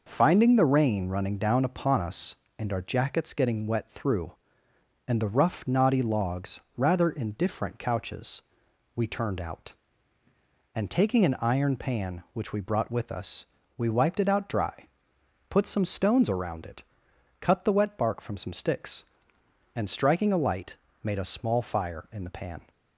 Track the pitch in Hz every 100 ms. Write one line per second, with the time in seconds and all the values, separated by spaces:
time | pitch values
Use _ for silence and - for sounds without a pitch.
0 | - - 120 190 233 240 151 143 147 101
1 | 92 95 98 101 107 123 131 - 135 127
2 | 87 - - - _ - 104 95 92 123
3 | 135 165 - - 127 110 107 110 - -
4 | 143 104 82 - _ _ _ _ _ _
5 | - 117 107 117 175 - - 131 131 131
6 | 117 107 95 90 - - _ - 139 175
7 | 170 160 110 104 180 - 95 - - 117
8 | - 92 - - _ _ _ _ _ -
9 | 113 - 113 92 85 - - - _ _
10 | _ _ _ _ _ _ _ - 101 -
11 | 214 240 170 127 117 131 143 131 - 117
12 | 92 90 - 117 104 104 95 107 - 120
13 | - 92 92 - - _ _ - 117 113
14 | 151 190 196 202 196 104 85 - - _
15 | _ _ _ _ _ 196 208 208 185 -
16 | 196 254 240 92 87 82 80 - _ _
17 | _ _ _ _ - 185 - 196 208 -
18 | 113 101 - 101 92 87 - 135 - -
19 | - _ _ _ _ _ _ - 101 -
20 | 135 170 208 185 127 95 - - _ _
21 | 107 101 92 - 113 120 117 110 90 82
22 | - 110 87 - 90 85 - _ _